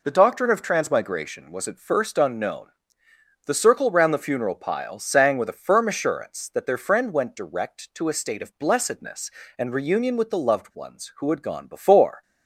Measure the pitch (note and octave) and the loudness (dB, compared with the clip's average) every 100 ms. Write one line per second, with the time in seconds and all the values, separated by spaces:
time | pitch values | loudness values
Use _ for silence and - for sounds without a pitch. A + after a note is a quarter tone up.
0 | C#3+ D#3+ G#3+ B3 B3 G#3+ - E3+ D3+ B2+ | 0 6 4 4 -2 -2 0 -2 2 0
1 | G2 F2 D2+ - C2+ F#2 A2 - - D#3+ | 0 -6 -8 -14 -14 -10 -10 -12 -2 0
2 | G#3+ - C#3 A#2 G2+ C#2 G1+ _ _ _ | 0 0 0 0 -4 -6 -14 _ _ _
3 | _ _ _ _ - C#3+ G#3+ B3+ C4 F3 | _ _ _ _ -6 2 4 4 2 4
4 | D#3+ D3 - C3+ G#2+ F2 - D2 A#1 G#2+ | 2 2 -2 -4 -2 -4 -6 -6 -8 -12
5 | - C#3+ C#3 C3+ G2+ - - G#3+ A3+ - | 2 4 4 2 -4 -6 2 2 2 -2
6 | C3 D2 - - - A#2+ - B2 - G#3+ | -4 -4 -8 -14 -6 -6 -4 -6 0 -2
7 | B3+ D3+ B2 - F2 F2 A2 - - - | 0 -2 -2 -8 -8 -6 -6 -10 -20 -6
8 | D#3+ D3 - G#2 - _ D3+ A#3+ - A#2 | -4 -4 -6 -8 -10 _ -2 0 -2 -8
9 | - - - - - - B2 C3 C#3+ G3+ | -12 -14 -16 -16 -20 -8 -4 -4 -2 0
10 | B3 A#3+ A3+ G3 A#2+ G2+ - - C2 B1+ | 0 -2 -2 -2 0 0 -2 -16 -16 -16
11 | - - C#3+ D#3+ G#2+ D2+ C#2+ - - G3 | -20 -6 -4 -2 -4 -8 -12 -2 6 8
12 | G#2+ - _ _ | 8 0 _ _